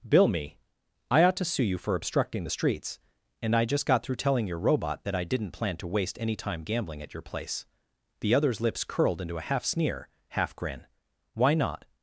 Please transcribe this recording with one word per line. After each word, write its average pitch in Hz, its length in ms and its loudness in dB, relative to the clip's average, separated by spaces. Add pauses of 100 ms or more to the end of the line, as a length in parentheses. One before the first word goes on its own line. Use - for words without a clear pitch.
"Bill 160 200 8
me? 80 300 -2 (540)
I 143 120 8
ought 180 140 6
to 185 80 -2
sue - 180 0
you 95 140 2
for 98 160 -2
obstructing 95 520 -2
the 80 80 -6
streets! - 500 -2 (420)
And 113 160 2
I 117 80 4
just 139 220 -2
got 127 160 4
through 127 140 -4
telling 127 300 0
your 85 120 -2
robot 92 480 0
that 98 100 -2
I 90 100 0
didn't 104 280 -2
plan 95 260 -4
to 90 100 -6
waste 95 320 -2
any 110 160 -2
time 85 260 -4
gambling 82 400 -4
at 76 120 -12
your 85 80 -8
place." - 440 -8 (520)
The 107 160 2
other's 127 260 0
lips 113 240 0
curled 98 360 0
into 85 180 -4
a 80 100 -8
half 139 160 -2
sneer, 101 440 -2 (220)
half - 260 -2
grin. 71 320 -8 (460)
"Why 127 200 4
not?" 101 320 -2 (160)